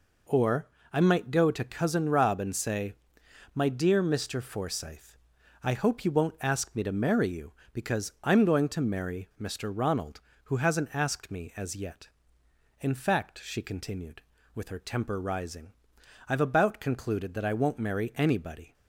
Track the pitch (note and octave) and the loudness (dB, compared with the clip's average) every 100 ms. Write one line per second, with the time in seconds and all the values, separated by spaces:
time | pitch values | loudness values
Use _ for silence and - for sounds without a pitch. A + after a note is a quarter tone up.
0 | _ _ - C#3 A2+ B2+ - _ _ C#3 | _ _ 0 2 4 2 -2 _ _ 2
1 | F3+ F3 B2+ D#3+ D#3+ - - - E3+ E3 | 4 4 2 4 4 2 -8 -2 0 0
2 | D3+ D3 A#2+ G2 G2 F#2+ - G#2 G2+ - | 2 4 4 2 -2 -2 -2 -2 -2 -8
3 | _ _ _ - - C3+ C#3+ B2+ E3+ G3 | _ _ _ -20 -8 0 0 2 4 4
4 | F3 D3 - C3 B2 G#2+ F2+ - E2 D#2 | 4 0 0 -6 -6 -6 -4 -6 -8 -14
5 | - - _ _ _ _ B2+ B2 A3 A#3 | -20 -20 _ _ _ _ -2 2 2 2
6 | F3+ D3 D#3+ - C3+ C#3 - A2+ G2+ G2 | 2 2 2 -2 -2 -2 -2 -4 -2 0
7 | B2+ A3+ G#2+ E2+ D2 _ - - - A2+ | 2 2 2 -2 -10 _ -10 -10 -4 -4
8 | G2+ _ - G#3 G3 D3+ C#3+ - B2 F#2+ | -4 _ 4 6 6 4 2 0 0 0
9 | F2+ F2+ F#2+ _ G#2 - G#2+ G2+ C3+ C#3+ | -2 -6 -10 _ -8 -6 -6 -2 0 0
10 | D2+ - _ _ _ C3 D#3+ D#3+ C#3+ C#3 | -2 -14 _ _ _ 0 0 0 -4 -2
11 | D3 - - F#2+ E2 - F#2 G2 F#2+ - | -2 -4 -8 -10 -10 -8 -8 -6 -10 -10
12 | - _ _ _ _ _ _ _ C#3 C3 | -20 _ _ _ _ _ _ _ -4 -2
13 | - F#3+ - - - - - F#2+ - F#2 | 2 2 0 -14 -8 -8 -6 -8 -6 -8
14 | E2 D#2 _ _ _ - - F#2 - A#2+ | -8 -14 _ _ _ -10 -8 -10 -6 -4
15 | A2 G2 F#2+ F#2 F2 E2 E2+ _ _ _ | -2 -4 -2 -4 -6 -10 -16 _ _ _
16 | - - - C3+ C#3+ D#3 G3+ - C#3 B2 | -20 -20 -6 -2 2 4 4 2 -4 -2
17 | - G#2 F#2 G2 G#2 G#2+ C#3+ D3+ A2 G2 | -2 -2 -2 -4 -2 0 0 0 -2 -2
18 | A#2 - D#3 A2 E2 D#2 - _ | -2 0 2 2 -2 -12 -16 _